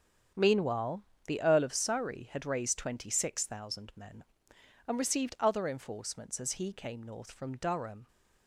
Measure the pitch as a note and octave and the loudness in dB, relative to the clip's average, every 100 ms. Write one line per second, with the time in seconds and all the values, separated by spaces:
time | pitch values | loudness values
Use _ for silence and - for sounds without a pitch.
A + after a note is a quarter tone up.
0 | _ _ _ - G3 G#3 D3 A#2 A#2 F#3 | _ _ _ 4 6 6 4 0 0 -4
1 | - _ - D3+ D#3+ D#3 C#3 - - A#3+ | -10 _ -4 2 8 8 8 0 0 0
2 | G#3 - A#2+ C#3+ C#3 C3 A#2+ - B2+ B2 | -2 -6 -8 -6 -2 0 0 -2 -2 -6
3 | - - D3 - - G#2+ G#2+ G2 A2 - | -2 0 0 -2 -4 -6 -8 -10 -10 -14
4 | G2+ G#2+ - _ _ - - - - B3 | -16 -16 -20 _ _ -20 -20 -14 -4 -2
5 | B3+ C#4 C4 - A3 G#3+ F3 C3 - G#2+ | 2 0 0 2 2 4 -2 -4 -8 -8
6 | - - A2 - B2+ - F#3 - - A#2 | -8 -8 -8 -6 -4 -4 -6 -6 -10 -8
7 | A2+ A2+ A2 - C3 C3 E3+ F3 A2+ G#2 | -10 -12 -12 -10 -8 -4 -2 -2 -4 -10
8 | B2 _ _ _ | -18 _ _ _